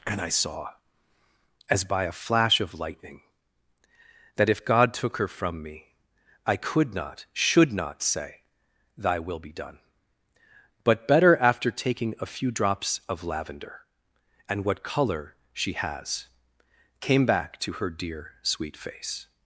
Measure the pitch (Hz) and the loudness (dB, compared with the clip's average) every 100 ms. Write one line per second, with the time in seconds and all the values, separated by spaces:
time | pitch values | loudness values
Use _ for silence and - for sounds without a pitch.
0 | - 101 82 - 80 78 76 - _ _ | -4 -4 -2 -2 -2 -6 -10 -14 _ _
1 | _ _ _ _ _ _ - 95 95 95 | _ _ _ _ _ _ -2 -2 0 -2
2 | 90 - - 113 113 - 95 80 82 80 | -2 -6 0 2 4 2 0 -6 -8 -8
3 | - 73 _ _ _ _ _ _ _ _ | -18 -20 _ _ _ _ _ _ _ _
4 | - _ _ - 104 104 - 113 120 - | -20 _ _ 2 2 4 4 6 6 2
5 | - - 101 - 90 82 78 76 _ _ | -6 -2 -4 -2 -6 -4 -10 -14 _ _
6 | _ _ _ _ - 101 - 156 143 95 | _ _ _ _ -2 -2 0 0 2 -2
7 | 71 - - - - 170 156 101 78 - | -8 -12 -12 -2 4 6 6 4 -4 -4
8 | - - 71 - _ _ _ _ _ - | -4 -2 -6 -14 _ _ _ _ _ -4
9 | 98 87 85 82 80 78 69 71 _ _ | -2 -2 -4 -8 -10 -12 -12 -14 _ _
10 | _ _ _ _ _ - _ _ - 113 | _ _ _ _ _ -20 _ _ 2 2
11 | - 147 180 165 123 123 123 - 127 123 | 4 6 8 8 6 4 -2 -2 -4 -2
12 | 117 107 95 - 131 113 101 98 - - | -4 -4 -8 -4 -4 2 0 2 -2 -6
13 | - 82 85 78 78 71 - - _ _ | -6 -6 -4 -6 -6 -12 -14 -16 _ _
14 | _ _ _ _ - 101 101 95 - - | _ _ _ _ -6 -2 -2 -4 -4 0
15 | 127 80 73 _ _ - - 85 85 69 | 0 0 -6 _ _ -6 -6 -4 -6 -6
16 | - - - _ _ _ _ _ _ _ | -8 -8 -10 _ _ _ _ _ _ _
17 | - 135 123 95 85 - - - 92 82 | 2 4 4 2 0 -10 -10 -4 -6 -6
18 | 87 78 73 _ - - 78 - - - | -8 -8 -12 _ -6 -4 -6 -8 -14 -12
19 | - - - _ | -12 -12 -16 _